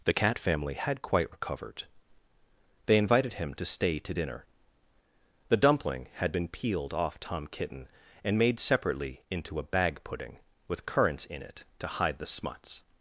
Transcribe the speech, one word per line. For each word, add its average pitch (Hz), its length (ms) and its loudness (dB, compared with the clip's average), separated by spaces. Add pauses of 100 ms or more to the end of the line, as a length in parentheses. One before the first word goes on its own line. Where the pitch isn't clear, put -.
The 87 100 4
cat - 260 2
family 73 340 0
had 139 300 -4
quite - 280 2
recovered. - 540 -8 (1000)
They 107 120 8
invited 120 360 4
him 73 220 -6
to 90 100 -4
stay 82 340 0
to - 140 -8
dinner. 76 340 -4 (1040)
The 117 80 6
dumpling 98 580 2
had 80 180 0
been 85 160 -2
peeled 80 440 -2
off 80 260 -2
Tom 76 280 -6
Kitten 67 420 -8 (340)
and 104 140 2
made 117 240 4
separately 71 680 0
into 85 280 -4
a 71 80 -4
bag 90 380 0
pudding, - 340 -10 (300)
with - 180 -6
currants 85 380 0
in 73 160 -10
it - 240 -14 (140)
to - 80 -6
hide 80 320 -2
the 78 80 -8
smuts. - 560 -6 (180)